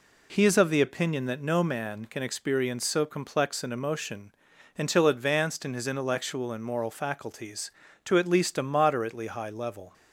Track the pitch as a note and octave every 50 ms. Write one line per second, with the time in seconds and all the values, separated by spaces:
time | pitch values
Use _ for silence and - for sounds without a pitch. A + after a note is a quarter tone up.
0 | _ _ _ _ _ _ - G3+ G3+ G#3 F#3 G#3 F#3+ D#3+ D#3 D3 C#3 - - -
1 | E3+ E3 D#3 C#3 B2+ B2+ B2 D3+ C#3+ D3 E3 F3 F3 D#3+ C3 A#2 A2+ G#2+ G#2 G#2
2 | A2+ - - C#3+ C3 B2+ - - _ D3 C3+ C3+ C3 B2 B2 A#2+ - - - D#3+
3 | D3+ D3+ - D3 C3+ - - D3+ C#3+ C#3 - - - B2+ A#2+ A#2+ C3+ C#3+ D#3 D3+
4 | - - A2+ G2+ G2+ G2+ _ _ _ _ _ _ - _ _ - D3+ D3 - F3+
5 | D#3+ D3+ C#3 B2 A#2+ C#3 D3 D3+ D#3 E3 - - - C#3+ B2 B2 A#2 C3+ C3+ C#3
6 | C3 C3 B2+ B2 - - - C3+ B2 A#2+ A#2 A2 A2+ A#2+ A#2+ A#2+ A2+ A2+ - -
7 | D3 C#3+ - - - A2+ - - A#2 G#2 G#2 - - - _ _ - - - _
8 | _ - F#3+ F3 F3+ F3 F3 F3+ E3+ - - - C3 C3+ C#3+ D3 D#3 D3+ C#3+ B2
9 | A2 A2+ A2+ A#2 A2+ G#2+ F#2+ A#2 A2 G#2+ G#2+ A2+ A#2+ A#2+ G2+ G2+ F2+ F2+ _ _
10 | _ _